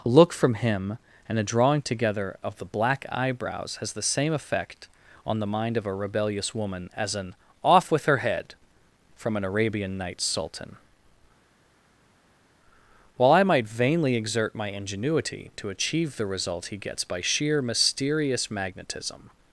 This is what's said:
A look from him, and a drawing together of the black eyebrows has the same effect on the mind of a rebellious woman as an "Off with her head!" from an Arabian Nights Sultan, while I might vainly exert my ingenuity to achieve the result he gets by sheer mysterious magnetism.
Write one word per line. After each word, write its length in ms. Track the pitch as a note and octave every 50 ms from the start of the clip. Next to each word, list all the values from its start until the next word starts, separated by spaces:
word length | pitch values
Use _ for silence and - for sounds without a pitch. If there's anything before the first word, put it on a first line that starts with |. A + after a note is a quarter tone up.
| -
A 60 |
look 240 | A#2+ A#2+ D3 F3 F3
from 220 | - - - C3 A#2
him, 420 | G2+ - A#2 G#2+ F#2+ F#2+ G2 G#2+ - _ _ - - _
and 100 | - A2
a 60 | A2+ G#2+
drawing 380 | G2+ A2+ A#2 A#2+ C3+ D3 D3+
together 540 | - - A#2+ A2+ A#2+ A2 G2+ G#2+ G2 F#2+ - -
of 160 | - G#2 G2+
the 80 | - -
black 400 | F#2 - G#2 A2 B2 C#3 - - -
eyebrows 640 | - B2 B2+ C3 B2+ B2 - F#2+ F2+ G2 - - - -
has 100 | A2 G#2
the 100 | - G#2+
same 300 | - - - C#3 C#3+ D#3
effect 560 | D#3+ C3+ - - - F#2 F2 - - _ - - _ _ _ - - - _
on 140 | - A2 A2
the 60 | G#2
mind 300 | G2+ G#2 A2 A2+ A#2 A#2
of 100 | A2+ G2+
a 80 | G2+ F#2+
rebellious 600 | F#2+ G#2 G2+ G#2 G#2+ G#2+ G#2+ G#2 G2+ F#2+ - -
woman 340 | A2+ G#2+ G2 F#2 F2+ F2+ - -
as 200 | - A2 G2 G#2
an 180 | G2+ F#2 F2+ - _ _ _ _ _ -
"Off 260 | C#3 E3+ - - -
with 140 | D#3+ C#3+ -
her 120 | - C#3+
head!" 380 | A#2 A2 A#2 F#2 D2+ - - - _ - _ _ _ _ _ _ _ _ _ -
from 180 | - - A#2+ A2
an 80 | G#2 G2
Arabian 540 | F#2+ F#2+ G#2+ A2+ A2+ G#2 G#2 G2 F#2+ F#2+
Nights 260 | F#2+ F#2 F2+ F#2 - -
Sultan, 540 | - - G2+ E2 D2+ - - - - - - _ _ _ _ _ - _ _ - _ _ _ _ _ _ _ _ _ _ _ _ _ _ _ _ _ _ _ _ _ _ _ _ _ _ _ _ - _ - _ _ - - _ - _ -
while 120 | B2 C3
I 120 | D#3 F#3
might 260 | G3 F#3+ E3+ C3+ A#2 G#2+
vainly 480 | A2+ A2+ B2 C3 D#3+ E3+ D#3 C3 B2
exert 380 | A#2 A2 G#2+ G#2+ A#2 A2 - -
my 160 | A2 G#2+ G#2
ingenuity 840 | G2+ G2+ G2+ G2 G2+ G2 A2 D3+ E3 D3 - - - - - - _
to 120 | - - G2+
achieve 480 | F#2+ - - - - D#3+ E3+ D3 B2+
the 80 | - A2
result 440 | G2 F#2+ F2+ - F#2+ F2 F2+ - -
he 100 | G#2+ G2
gets 260 | - - - - -
by 160 | - F#2 F2+
sheer 400 | F2+ - - - D3 D3 D3+ D3
mysterious 920 | C3 A#2+ A2+ - - - - - C#3 C#3 D3+ D#3 D3+ C#3 B2+ A#2 - -
magnetism. 800 | A2 G2 F#2+ F#2+ F#2 F#2 F2+ - - - - - - - - - - _ _ _